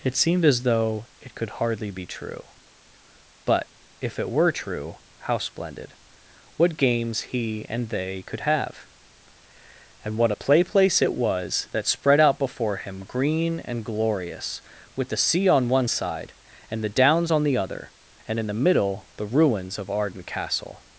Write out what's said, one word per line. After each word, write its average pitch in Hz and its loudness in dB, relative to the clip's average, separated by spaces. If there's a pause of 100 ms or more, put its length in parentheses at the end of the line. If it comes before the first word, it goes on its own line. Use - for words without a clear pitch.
It 127 0
seemed 175 2
as 123 4
though 113 0 (160)
it - -16
could 110 -6
hardly 107 -4
be 90 -10
true; - -10 (1000)
but, 107 2 (320)
if - -4
it 104 -4
were 160 2
true, 82 -6 (240)
how 120 -2
splendid! - -8 (680)
What 165 2
games 117 0
he 110 -4
and 117 -2
they 95 -4
could - -8
have! 147 -2 (1300)
And 107 -4
what 113 4
a 104 0
play 160 4
place 190 2
it 127 0
was 92 -2
that 110 -2
spread 143 2
out 143 4
before 110 -2
him 95 -8
green 160 0
and 120 -4
glorious, 107 -2 (340)
with 131 -2
the 107 -4
sea 190 2
on 135 6
one 123 2
side 85 -4 (380)
and 110 -4
the 104 -2
downs 156 4
on 151 2
the 139 2
other, - -6 (360)
and 113 -2
in 110 -2
the 104 -4
middle 107 2 (100)
the 104 -6
ruins 110 2
of 98 -8
Arden 98 -2
Castle. - -6 (160)